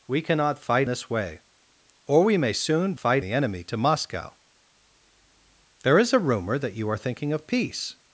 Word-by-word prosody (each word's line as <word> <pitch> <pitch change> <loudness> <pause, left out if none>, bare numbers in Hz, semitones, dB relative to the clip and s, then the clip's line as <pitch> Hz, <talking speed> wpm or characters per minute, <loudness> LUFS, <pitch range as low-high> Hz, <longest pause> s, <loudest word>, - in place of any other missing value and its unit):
We 135 +5 -1
cannot 150 -3 0
fight 125 +2 +1
this 125 -1 -5
way, 100 -9 -4 0.7
or 155 +5 +6
we 210 -2 +4
may 130 -9 +1
soon 165 - 0
fight 125 - +1
the 100 -3 -5
enemy 125 -10 -1
to 90 - -6
Moscow.... - - -1 1.5
There 135 +5 +6
is 235 +2 +3
a 260 - +7
rumor 125 - -1
that 130 -5 -5
you 110 -1 -5
are 110 - -1
thinking 125 +6 -5
of 155 0 -3
peace. 245 +5 -3
135 Hz, 175 wpm, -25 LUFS, 115-155 Hz, 1.5 s, a